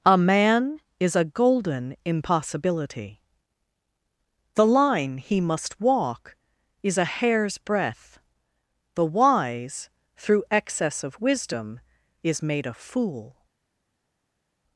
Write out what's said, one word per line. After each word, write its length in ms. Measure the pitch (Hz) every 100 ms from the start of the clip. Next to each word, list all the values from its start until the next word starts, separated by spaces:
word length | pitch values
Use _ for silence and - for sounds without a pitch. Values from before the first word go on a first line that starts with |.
A 120 | 196 190
man 600 | 180 202 214 226 262 311 _ _
is 160 | 180
a 80 | 180
golden 720 | 160 - 247 254 185 131 123 -
impossibility. 1160 | 170 165 147 170 - 156 180 165 143 - 104 104 _ _ _ _ _ _ _ _ _ _ _ _ _ -
The 100 | 220
line 520 | 254 285 202 135 131
he 240 | - 196
must 360 | 170 160 - -
walk 580 | 226 262 139 120 - _ _ _ _ _
is 160 | 196 185
a 60 |
hair's 540 | 175 - 240 226 208 -
breadth. 600 | - 208 139 - - - _ _ _ _ _ _ _ -
The 80 |
wise 840 | 160 180 269 240 127 120 123 - - _ _ _
through 300 | - 208 -
excess 540 | 214 - - 156 -
of 160 | 139 -
wisdom 600 | 240 277 - 117 107 117 _ _ _ _
is 180 | 170 151
made 240 | 151 147 127
a 60 |
fool. 680 | 117 - 254 220 127 110 _ _ _ _ _ _ _ _ _ _ _ _ _ _